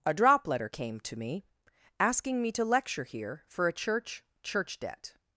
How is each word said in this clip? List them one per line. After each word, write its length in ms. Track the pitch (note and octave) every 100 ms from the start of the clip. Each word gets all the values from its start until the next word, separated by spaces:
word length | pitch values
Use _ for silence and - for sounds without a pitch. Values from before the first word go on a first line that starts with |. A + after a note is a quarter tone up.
A 120 | -
drop 320 | D#3 B3 C#4+ D#3+
letter 200 | B2+ A2
came 320 | - A#2+ A2
to 160 | - A2+
me 240 | A2+ F3+ _ _ _ _ _ _
asking 420 | G3+ B3 C4+ B3+
me 100 | A#3
to 120 | A3
lecture 400 | A3 B3 - -
here 400 | B2 A#2 G#2+ D3+ _
for 200 | - F3
a 60 |
church 520 | E3+ - A3 - - _ _
church 340 | - G#3 - -
debt. 380 | F2+ - - _ _